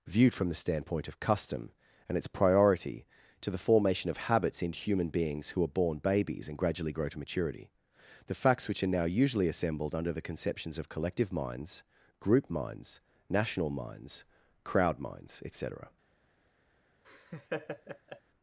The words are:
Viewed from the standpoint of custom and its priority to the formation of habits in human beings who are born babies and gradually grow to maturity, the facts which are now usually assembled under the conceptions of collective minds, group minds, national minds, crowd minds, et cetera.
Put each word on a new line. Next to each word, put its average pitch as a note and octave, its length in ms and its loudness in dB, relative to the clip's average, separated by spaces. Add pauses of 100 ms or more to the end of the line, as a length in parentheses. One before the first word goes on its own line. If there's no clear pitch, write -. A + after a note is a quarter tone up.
Viewed A2 260 6
from F2+ 160 -2
the F2 60 -2
standpoint D#2 520 -2
of - 120 -14
custom B1+ 520 0 (380)
and F2+ 80 0
its E2 100 -2
priority F#2 760 4 (360)
to G#2 100 -4
the F2+ 80 -6
formation G2+ 500 4
of D#2 80 -4
habits G2 440 0
in F2 120 -2
human F#2 360 0
beings D2+ 400 -2
who F2+ 140 0
are D2+ 100 -2
born E2 260 0
babies F#2+ 480 0
and D2+ 100 -8
gradually D#2+ 340 0
grow D2+ 180 -4
to D2 100 -8
maturity, D2+ 520 -4 (540)
the G2+ 100 -6
facts - 320 4
which - 160 -2
are F#2+ 100 2
now F2 120 2
usually G#2 420 2
assembled D#2 480 -2
under E2 180 -2
the D#2 80 -4
conceptions D#2+ 580 -6
of D#2+ 100 -10
collective F2+ 420 -2
minds, C#2 520 -6 (360)
group A#2+ 300 4
minds, A1 500 -6 (300)
national F#2+ 400 0
minds, A#1+ 560 -8 (380)
crowd F2 360 2
minds, G1+ 460 -12
et - 80 -8
cetera. - 380 -8 (2500)